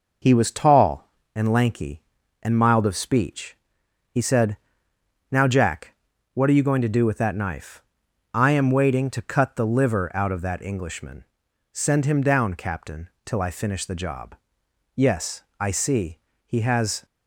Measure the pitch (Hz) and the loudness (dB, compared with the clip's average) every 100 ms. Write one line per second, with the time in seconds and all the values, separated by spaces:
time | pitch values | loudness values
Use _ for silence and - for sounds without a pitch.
0 | _ _ 131 120 113 - 151 139 95 69 | _ _ 4 4 2 2 6 6 6 0
1 | _ _ _ 110 110 117 120 - 71 73 | _ _ _ -4 0 2 0 -2 -10 -10
2 | _ _ _ _ 110 113 117 113 104 92 | _ _ _ _ -2 2 4 4 2 -4
3 | - 127 90 - - _ _ _ _ _ | -2 0 0 -10 -18 _ _ _ _ _
4 | _ 123 - 127 110 104 _ _ _ _ | _ -4 0 2 0 -2 _ _ _ _
5 | _ _ _ 131 135 131 104 76 - _ | _ _ _ 0 2 4 2 -2 -16 _
6 | _ _ _ - 135 143 139 135 117 117 | _ _ _ -2 2 4 2 0 0 2
7 | 117 104 110 92 101 71 - - _ _ | 0 0 -2 -2 -6 -8 -14 -20 _ _
8 | _ _ _ 113 131 147 131 135 139 127 | _ _ _ 0 2 4 2 2 2 0
9 | 131 120 - - 135 - 110 120 135 107 | -2 -6 -4 0 0 0 0 2 2 0
10 | 90 98 101 92 90 90 95 98 85 - | -4 -4 -4 -2 -4 -6 -8 -8 -8 -10
11 | 69 67 - _ _ _ _ - - 147 | -14 -18 -20 _ _ _ _ -6 0 0
12 | 139 147 135 139 110 87 92 82 - 78 | 2 0 2 0 0 -4 -8 -8 -10 -14
13 | 87 _ - 110 90 - 107 95 - 87 | -14 _ -8 -4 -4 -4 -6 -6 -6 -8
14 | 90 65 57 - _ _ _ _ _ - | -8 -10 -14 -20 _ _ _ _ _ 0
15 | 131 87 - - _ _ 101 - - 127 | 0 0 -8 -12 _ _ -4 -4 -2 -2
16 | 82 - _ _ _ 120 117 120 107 - | -2 -10 _ _ _ -2 0 0 -2 -6
17 | _ _ | _ _